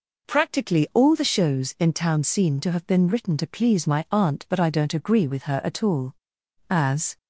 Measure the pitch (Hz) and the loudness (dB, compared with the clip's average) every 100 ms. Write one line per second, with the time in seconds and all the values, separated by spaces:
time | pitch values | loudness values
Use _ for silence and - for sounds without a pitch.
0 | _ _ - 285 320 - - 165 151 233 | _ _ -4 -2 0 -4 0 0 2 2
1 | 277 320 294 - 160 135 131 - 165 - | 4 2 0 0 0 0 -4 0 0 0
2 | 170 156 147 - 175 139 180 175 - 185 | 0 0 0 0 0 0 -2 -4 0 2
3 | 180 226 - 147 160 - 233 196 147 147 | 2 0 -2 -4 -4 -2 0 2 0 -2
4 | - 214 175 139 - 185 165 156 151 160 | 0 0 0 -2 -4 0 0 0 -2 -2
5 | - 226 143 135 - 139 170 - 220 151 | 0 0 0 -4 -4 -4 -4 -2 -2 -2
6 | 131 - _ _ _ _ _ 180 135 143 | -4 -12 _ _ _ _ _ 0 0 0
7 | - - | -4 -10